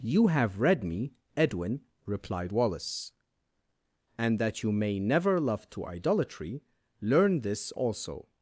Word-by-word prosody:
"You 205 - +5
have 120 - +2
read 155 - +4
me, 100 - -4 0.2
Edwin," 120 - +1 0.2
replied 95 -2 -5
Wallace; 110 -6 -1 1.0
"and 115 -1 +1
that 110 -1 -1
you 110 - 0
may 105 -1 0
never 170 - +3
love 110 -8 -2
to - - -8
idolatry, 85 -1 -2 0.4
learn 165 - +5
this 105 -2 -4
also. - - -4
110 Hz, 130 wpm, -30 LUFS, 100-145 Hz, 1.0 s, You